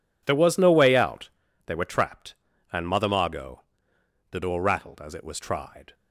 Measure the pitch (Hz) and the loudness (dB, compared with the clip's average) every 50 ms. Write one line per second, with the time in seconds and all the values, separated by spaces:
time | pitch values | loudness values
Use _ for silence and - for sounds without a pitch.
0 | _ _ _ _ _ - 143 139 170 175 160 - 180 180 165 156 139 127 127 127 | _ _ _ _ _ -2 2 4 4 2 4 4 4 6 6 8 6 6 6 4
1 | 107 69 58 - - - _ _ _ _ _ _ _ - 85 80 90 - - - | 2 0 -4 -12 -20 -20 _ _ _ _ _ _ _ -10 -6 -6 -6 -4 -2 -4
2 | 101 82 - _ _ - - _ _ _ _ _ _ _ - 87 85 87 92 101 | -4 -4 -6 _ _ -20 -20 _ _ _ _ _ _ _ -8 -8 -4 -2 -2 -2
3 | 107 104 98 98 87 85 78 73 67 65 64 - _ _ _ _ _ _ _ _ | 0 0 0 0 0 -2 -4 -10 -14 -14 -18 -20 _ _ _ _ _ _ _ _
4 | _ _ _ _ _ _ - 92 90 90 87 87 90 101 95 85 - 85 - - | _ _ _ _ _ _ -10 -6 -6 -4 -4 -2 0 0 -2 -2 -6 -16 -20 -18
5 | 78 78 78 - - 78 78 - - - 95 78 69 65 - - 67 - _ _ | -18 -16 -16 -16 -14 -14 -14 -14 -8 -8 -8 -8 -8 -14 -20 -20 -20 -20 _ _
6 | _ _ | _ _